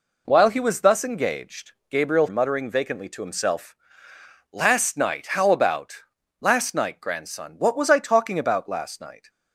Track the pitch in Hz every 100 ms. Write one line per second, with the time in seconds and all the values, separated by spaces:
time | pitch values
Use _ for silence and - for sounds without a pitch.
0 | _ _ - 147 214 254 247 - 190 190
1 | 254 208 113 73 62 - - _ _ 139
2 | 147 160 151 104 131 139 131 131 139 113
3 | 98 - 92 - 101 85 - _ _ _
4 | - - - _ _ 98 196 247 - 147
5 | 113 73 - - 196 160 104 76 - -
6 | _ _ _ _ 165 240 - 160 101 -
7 | 95 82 78 - 78 80 202 240 285 294
8 | - 226 226 180 120 101 - 90 73 -
9 | 73 60 _ _ _